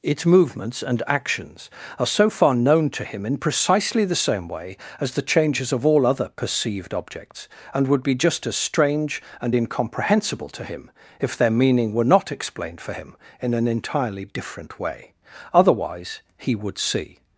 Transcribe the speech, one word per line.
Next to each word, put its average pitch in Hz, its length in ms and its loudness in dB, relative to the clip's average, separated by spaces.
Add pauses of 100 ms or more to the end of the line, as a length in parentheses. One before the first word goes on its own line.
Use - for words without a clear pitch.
Its 147 220 -2
movements 170 560 4
and 120 240 -2
actions - 640 -6 (300)
are 123 80 0
so 214 200 4
far 156 280 4
known 143 340 4
to - 160 -6
him 101 180 -8
in 123 140 -2
precisely 202 680 0
the 180 120 -2
same 98 320 -2
way 82 280 -10 (240)
as 135 120 -4
the 143 100 -2
changes 135 500 0
of 123 140 -2
all 147 220 6
other 120 220 0
perceived 104 640 -6
objects, - 560 -10 (240)
and 139 160 0
would 135 140 2
be 135 140 0
just 156 320 0
as 110 80 -4
strange 151 680 0 (200)
and 120 140 0
incomprehensible 120 960 -2
to - 140 -12
him - 260 -10 (300)
if - 180 -4
their 120 140 4
meaning 120 420 4
were 117 120 2
not 175 260 4
explained 85 480 -10
for - 140 -10
him 80 240 -12 (240)
in 123 120 0
an 117 140 2
entirely 113 560 -2
different - 560 -12
way. 82 340 -6 (400)
Otherwise 92 680 2 (160)
he 127 180 -2
would 101 240 -6
see - 400 -6 (200)